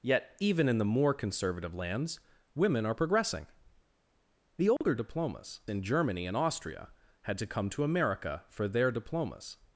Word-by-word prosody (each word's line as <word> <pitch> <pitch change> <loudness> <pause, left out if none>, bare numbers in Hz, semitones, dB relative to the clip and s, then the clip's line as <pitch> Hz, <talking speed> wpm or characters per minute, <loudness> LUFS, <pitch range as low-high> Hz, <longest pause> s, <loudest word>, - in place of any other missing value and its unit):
Yet - - +1
even 195 -7 +4
in 120 -3 +3
the 105 - +2
more 135 +7 +4
conservative 90 -7 -3
lands 135 - -3 0.3
women 145 - +3
are 110 +1 0
progressing. 215 +7 +2 1.1
The 180 +5 +4
older 285 +8 +4
diplomas 165 -1 -5
in 100 -2 -3
Germany 120 - +1
and 95 +4 -4
Austria 160 -2 -2 0.3
had - - -3
to - - -3
come 100 -1 -3
to 145 +10 -1
America 155 - 0
for 105 -1 -3
their 120 +5 +3
diplomas. 150 +8 -5
130 Hz, 155 wpm, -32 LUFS, 100-165 Hz, 1.1 s, even